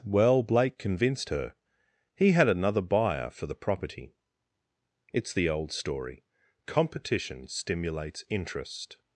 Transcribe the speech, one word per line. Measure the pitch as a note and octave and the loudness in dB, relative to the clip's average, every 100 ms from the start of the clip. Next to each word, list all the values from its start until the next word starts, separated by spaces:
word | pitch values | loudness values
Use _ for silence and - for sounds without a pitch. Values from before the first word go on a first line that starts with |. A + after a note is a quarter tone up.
"Well, | A2 G2+ A#2 C3 | 2 4 6 4
Blake | A2+ A#2 C3+ - | 4 2 2 -2
convinced | G#2 F2+ B2 C3+ - | -4 2 0 0 -4
her | D2 B1 _ _ _ _ _ _ | -4 -6 _ _ _ _ _ _
he | _ G3 | _ 4
had | F3 C3+ | 6 4
another | F2+ F#2+ G#2 | 4 2 0
buyer | F2+ G2+ A2 C#2+ A#1+ | 2 2 2 -2 -6
for | - | -8
the | D2+ | -8
property. | - - G2 - - C2+ _ _ _ _ _ _ _ _ _ _ | -4 -2 -2 -4 -10 -16 _ _ _ _ _ _ _ _ _ _
It's | A#2+ - | -6 -4
the | - E2 | -2 0
old | D#2 D#2 | -2 -4
story. | - D#2 C2+ B1+ B1+ _ _ _ _ | -6 -6 -6 -8 -12 _ _ _ _
Competition | - D3 D#3+ - - - - C2 C2 | -2 0 0 -4 -4 -4 -4 -12 -12
stimulates | - - E2+ E2+ D#2 D#2 - - | -10 -4 -2 -2 -4 -6 -10 -6
interest." | G#2+ E2+ - C2+ - - - _ | -6 -4 -8 -10 -14 -16 -20 _